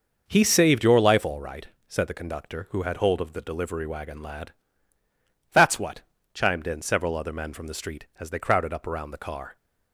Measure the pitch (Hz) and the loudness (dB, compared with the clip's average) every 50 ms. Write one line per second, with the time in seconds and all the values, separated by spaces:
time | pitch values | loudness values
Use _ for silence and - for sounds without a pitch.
0 | _ _ _ _ _ _ - 202 214 - - - 170 160 143 113 - 113 120 117 | _ _ _ _ _ _ 4 4 4 6 6 6 6 6 6 6 6 6 6 8
1 | 107 104 110 104 - 85 73 71 69 65 67 71 - - _ _ _ _ - - | 8 8 6 6 4 -2 -6 -6 -10 -10 -12 -12 -16 -18 _ _ _ _ -4 -4
2 | 85 82 90 - 87 82 78 73 - _ - 82 82 _ - 98 85 90 85 - | -2 -2 -6 -10 -8 -8 -8 -10 -10 _ -12 -12 -10 _ -6 -4 -4 -4 -2 2
3 | 107 98 90 82 87 80 80 82 - - 80 82 87 - 85 82 78 78 78 76 | 2 2 2 0 -4 -8 -8 -10 -8 -8 -6 -6 -6 -6 -4 -6 -6 -6 -8 -10
4 | 76 76 73 76 76 76 73 80 80 - _ _ _ _ _ _ _ _ _ _ | -10 -12 -14 -14 -12 -12 -12 -12 -12 -14 _ _ _ _ _ _ _ _ _ _
5 | _ _ _ _ _ _ _ _ _ _ - 156 170 - - - 101 78 - - | _ _ _ _ _ _ _ _ _ _ 4 4 4 4 2 -4 -6 -8 -8 -12
6 | _ _ _ _ _ _ _ - 117 101 90 80 76 87 78 78 - - 113 90 | _ _ _ _ _ _ _ 0 0 0 0 0 -4 -6 -6 -6 -2 0 0 0
7 | 87 85 82 80 78 82 78 80 78 78 76 - 80 78 78 - - 85 78 73 | 0 0 -2 -2 -6 -6 -8 -8 -8 -8 -10 -12 -12 -10 -10 -10 -10 -10 -12 -12
8 | - _ _ _ 85 80 90 85 - - 110 92 82 78 80 78 - 87 82 78 | -16 _ _ _ -12 -8 -8 -6 0 2 2 2 2 -2 -8 -8 -6 -6 -8 -6
9 | 76 73 73 - - 90 76 71 69 - - _ _ _ _ _ _ _ | -8 -10 -12 -12 -12 -12 -10 -10 -12 -14 -18 _ _ _ _ _ _ _